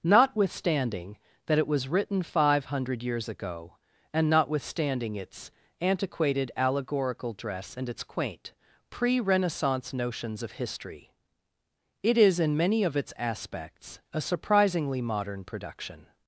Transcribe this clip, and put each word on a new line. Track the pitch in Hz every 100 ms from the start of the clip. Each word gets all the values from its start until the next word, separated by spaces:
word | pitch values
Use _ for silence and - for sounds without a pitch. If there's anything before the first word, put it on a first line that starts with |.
Notwithstanding | 165 208 262 214 190 - 170 151 123 98 90 - _ _
that | - 156
it | 147
was | 147 131
written | 175 214 196
five | 175 170 147 143
hundred | - 139 131 123
years | 123 120 113
ago, | 104 95 85 85 _ _ _ _
and | 156 156
notwithstanding | 160 143 151 - - 147 127 117
its | 104 95 - - _ _ _
"antiquated | 185 190 190 - 147 139 131
allegorical | - 131 139 131 143 131 120 120
dress | 107 110 92 - -
and | 123
its | 117
quaint | - - 127 85 - _ _ _ _
pre | - 240 254
Renaissance | 190 185 180 - 139 131 -
notions | 131 123 - 113 107
of | 117
history," | - 123 - 95 78 - _ _ _ _ _ _ _ _ _
it | 220 233
is | 202 175
in | 156
many | 147 175 220
of | 190
its | 139 - -
aspects | 117 110 - 90 80 _ - - _
a | 156
surprisingly | - 180 - 208 202 170 143 131
modern | 120 107 101 98
production. | 92 104 87 - - 80 82 _